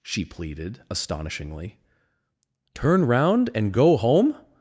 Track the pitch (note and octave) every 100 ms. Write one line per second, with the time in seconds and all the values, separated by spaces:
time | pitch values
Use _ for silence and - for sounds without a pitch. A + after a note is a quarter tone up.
0 | - - E2 - D#2+ D2+ E2+ A#2 _ -
1 | - D#2 D#2 - D2 D2+ F2+ _ _ _
2 | _ _ _ _ _ _ _ - C3+ F#3
3 | C#3+ A#2+ D#3+ A3+ B3 A2 G#2 G2+ D#3+ C#3
4 | A#2 D#3 C#4 - _ _